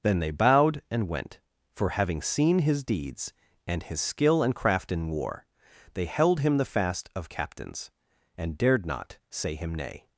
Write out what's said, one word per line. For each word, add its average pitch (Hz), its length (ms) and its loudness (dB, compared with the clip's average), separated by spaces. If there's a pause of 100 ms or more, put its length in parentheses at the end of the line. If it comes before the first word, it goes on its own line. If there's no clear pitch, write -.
Then 101 160 4
they 78 120 0
bowed 139 580 4
and 113 180 0
went, 78 320 -6 (340)
for 95 160 0
having 85 320 0
seen 165 380 2
his 143 240 0
deeds 73 500 -6 (340)
and 85 160 -2
his - 180 -6
skill 151 420 2
and 123 120 2
craft 95 360 0
in 82 180 -2
war, 65 360 -4 (480)
they 92 120 -2
held 165 340 2
him 143 180 2
the 135 80 2
fast 90 500 -2
of 87 140 -8
Captains, - 640 -10 (460)
and 82 200 -4
dared 120 280 2
not 67 320 -8 (120)
say - 260 -6
him 82 200 -6
nay. 67 300 -10 (120)